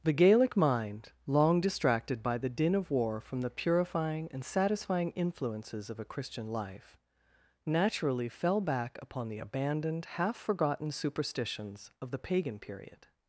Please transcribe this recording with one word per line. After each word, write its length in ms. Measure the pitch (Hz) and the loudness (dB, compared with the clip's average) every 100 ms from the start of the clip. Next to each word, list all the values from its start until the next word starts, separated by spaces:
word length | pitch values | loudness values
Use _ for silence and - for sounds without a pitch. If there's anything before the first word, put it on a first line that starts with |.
The 100 | 160 | 2
Gaelic 440 | 143 180 226 254 208 | 6 8 8 6 4
mind, 540 | 151 120 110 107 - _ - | 4 2 -2 -8 -14 _ 0
long 340 | 143 151 175 | 4 6 6
distracted 600 | 185 - 143 113 - 120 | 2 0 2 2 0 -4
by 160 | 120 120 | -2 -2
the 100 | 127 | -2
din 240 | 120 160 | 0 2
of 160 | 196 185 | 2 2
war 320 | 135 113 110 | 0 0 -2
from 200 | - 131 | -6 -4
the 100 | 123 | -4
purifying 800 | - 170 170 180 165 160 156 160 | -2 0 2 2 -2 -2 -4 -6
and 120 | 135 | -8
satisfying 680 | - 190 196 208 - 180 175 | -4 0 0 0 0 0 0
influences 800 | - 175 - 123 107 - 110 104 | 0 -2 -2 -4 -4 -6 -8 -6
of 80 | 110 | -8
a 60 | |
Christian 420 | 107 - - - 110 | -8 -8 -8 -8 -6
life, 500 | 113 98 95 - - _ _ _ _ _ _ - | -4 -6 -10 -18 -20 _ _ _ _ _ _ -2
naturally 600 | 160 202 - 151 123 120 | 2 2 0 -2 0 -4
fell 340 | - 175 202 | -2 0 0
back 360 | 175 131 120 - | 0 -2 -2 -8
upon 300 | - 135 113 | -10 -6 -6
the 80 | 107 | -6
abandoned, 680 | 107 135 139 151 160 160 | -6 -2 0 0 -2 -4
half 340 | - - 185 247 | -6 -2 -2 -2
forgotten 520 | - 190 151 143 151 | -4 0 0 0 -6
superstitions 1000 | - 147 147 147 - 117 - 104 101 - _ | -4 -4 -2 -4 -4 -4 -6 -10 -12 -18 _
of 120 | 127 | -10
the 60 | 131 | -10
Pagan 400 | - 185 147 104 | -2 -2 -2 -8
period. 500 | - 98 - - - _ | -10 -12 -14 -20 -20 _